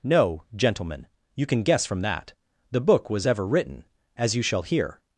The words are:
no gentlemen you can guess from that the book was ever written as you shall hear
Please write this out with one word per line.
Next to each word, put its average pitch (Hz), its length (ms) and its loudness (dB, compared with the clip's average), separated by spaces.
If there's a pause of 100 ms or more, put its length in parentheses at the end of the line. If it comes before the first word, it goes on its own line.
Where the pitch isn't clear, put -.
no 120 400 2 (120)
gentlemen 98 520 -2 (280)
you 139 100 -2
can 117 180 0
guess 156 220 2
from 92 200 -4
that 98 300 -6 (380)
the 127 100 0
book 170 280 4
was 107 180 0
ever 101 200 0
written 82 380 -2 (320)
as 117 180 -2
you 120 80 0
shall 95 200 -2
hear 135 380 -4 (160)